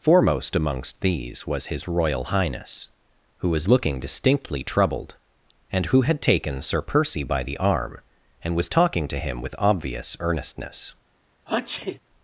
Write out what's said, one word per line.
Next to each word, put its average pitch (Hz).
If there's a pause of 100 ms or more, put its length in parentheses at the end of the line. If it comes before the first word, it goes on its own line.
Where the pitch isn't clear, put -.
Foremost 113
amongst 71
these 64
was 71
His 73
Royal 80
Highness, - (480)
who 92
was 78
looking 87
distinctly 76
troubled, 73 (500)
and 92
who 131
had 147
taken 78
Sir 78
Percy -
by 67
the 67
arm, 76 (420)
and 85
was 85
talking 165
to 71
him 64
with 65
obvious 76
earnestness. - (1300)